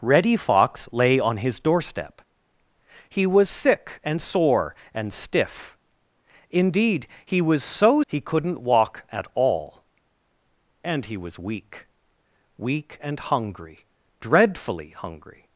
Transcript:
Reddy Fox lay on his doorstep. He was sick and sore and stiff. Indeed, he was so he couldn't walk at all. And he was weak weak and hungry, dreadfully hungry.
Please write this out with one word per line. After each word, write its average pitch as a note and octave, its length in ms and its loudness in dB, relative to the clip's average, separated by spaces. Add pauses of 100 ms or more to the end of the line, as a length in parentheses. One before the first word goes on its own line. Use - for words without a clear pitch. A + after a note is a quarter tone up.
Reddy D#3+ 340 4
Fox A2 560 2
lay B2 280 4
on A2+ 180 0
his A2+ 220 -4
doorstep. D#3 600 -4 (880)
He F#3+ 160 -2
was G3 240 4
sick - 540 -2
and D#3 180 -4
sore B2+ 540 0 (180)
and A2 180 -6
stiff. - 640 -4 (720)
Indeed, F#3 580 0 (180)
he F3+ 160 0
was D#3 220 2
so C4+ 440 4
he D3+ 140 -4
couldn't D#3+ 400 -4
walk A#2 500 2
at G2+ 240 -6
all. A2 500 -2 (1000)
And D3+ 220 -4
he G#2+ 100 -8
was F2 220 -10
weak G2 480 -10 (720)
weak C3+ 420 -6
and D3 200 -8
hungry, F2 600 -4 (400)
dreadfully A#2 720 2
hungry. - 540 -14 (120)